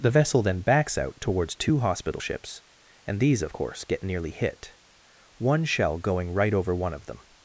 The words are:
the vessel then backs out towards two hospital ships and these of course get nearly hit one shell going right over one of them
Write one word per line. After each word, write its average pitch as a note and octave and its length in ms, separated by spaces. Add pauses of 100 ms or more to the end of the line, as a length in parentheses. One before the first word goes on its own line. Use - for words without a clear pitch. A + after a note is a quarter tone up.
the B2 100
vessel C#3+ 300
then F#2 200
backs C3+ 360
out C2+ 240
towards F#2 340
two D#3 220
hospital F2 440
ships - 440 (420)
and G2+ 140
these B2 240
of - 100
course - 360
get - 180
nearly F2+ 260
hit - 440 (640)
one C#3+ 260
shell E2+ 320
going F2+ 380
right G#2 180
over F2+ 240
one F2+ 160
of C#2+ 140
them A1+ 160 (220)